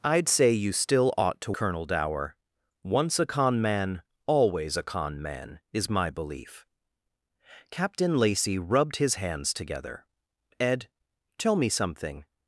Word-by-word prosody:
"I'd 160 +3 +3
say 120 - +7
you 105 -3 0
still 130 +5 +3
ought - - 0
to - - -5
Colonel 90 -6 -3
Dower. 75 0 -3 0.5
"Once 150 - +1
a 170 - +4
con 130 -5 +1
man, 100 -4 -1 0.3
always 75 -2 +2
a - - -2
con 75 0 -6
man, 75 -4 -10
is 110 -2 -1
my 95 -6 0
belief." 75 -2 -11 1.0
Captain 180 -4 0
Lacey 100 -3 +2
rubbed 135 - +2
his 140 -5 +3
hands 85 -7 -2
together. - - -9 0.6
"Ed, 125 -2 0 0.5
tell 220 -2 +2
me 125 -9 +2
something. 75 -5 -3
105 Hz, 140 wpm, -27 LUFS, 80-135 Hz, 1.0 s, say